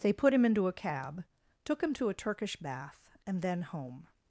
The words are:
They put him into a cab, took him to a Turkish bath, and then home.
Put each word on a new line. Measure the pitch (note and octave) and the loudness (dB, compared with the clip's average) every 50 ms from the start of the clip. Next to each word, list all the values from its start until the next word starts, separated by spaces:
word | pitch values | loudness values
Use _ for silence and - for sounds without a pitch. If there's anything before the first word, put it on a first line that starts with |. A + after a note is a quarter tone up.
They | - G3+ G3+ | 4 2 2
put | - - C#4 C4 | 6 6 6 8
him | C4 A#3+ | 8 6
into | A#3 A3 G#3 F#3+ | 6 4 4 2
a | F#3 F3+ | 0 -2
cab, | - - F#3 D3 C3+ C3 C3+ D3 F#3 F3 _ _ _ _ _ _ _ _ | -4 -4 -4 -4 -4 -6 -6 -8 -10 -12 _ _ _ _ _ _ _ _
took | - D4+ - | -2 0 0
him | - D#4+ C#4 | 0 -2 0
to | - B3+ G#3 | 0 0 -2
a | F#3 | -2
Turkish | - - F3 D#3+ - G#3+ G3 - | -2 -4 -4 -4 -4 -4 -6 -6
bath, | - E3 C#3+ B2+ B2+ C#3 C#3 - - - - - - _ | -8 -6 -6 -6 -6 -8 -12 -14 -20 -20 -20 -20 -14 _
and | G3+ F#3+ F3+ | -4 -4 -2
then | E3 F#3 F3+ F3 | 0 -2 -2 -2
home. | E3+ - - D#3 C3+ B2+ B2 C3+ E3 - _ _ _ _ | -4 -6 -8 -8 -8 -10 -12 -14 -18 -20 _ _ _ _